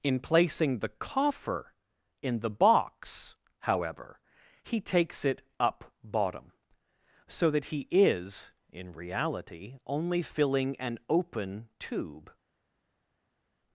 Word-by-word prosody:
In 130 -3 +2
placing 160 -3 +3
the - - -3
coffer 290 - -2 0.5
in 125 -4 0
the 115 +1 -2
box, 205 - +3 0.2
however, - - -2 0.4
he 230 -3 -2
takes 175 -3 +1
it 135 -2 0 0.2
up - - 0
bottom, 105 -4 -2 0.7
so 165 - +2
that 150 -2 +1
he 145 -3 -5
is, 100 - +3 0.2
in 90 0 -12
reality, 90 +5 -5
only 170 +6 -1
filling 135 -3 +1
an 120 -2 -4
open 115 - -1
tube. - - -7
135 Hz, 105 wpm, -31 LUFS, 110-170 Hz, 0.7 s, placing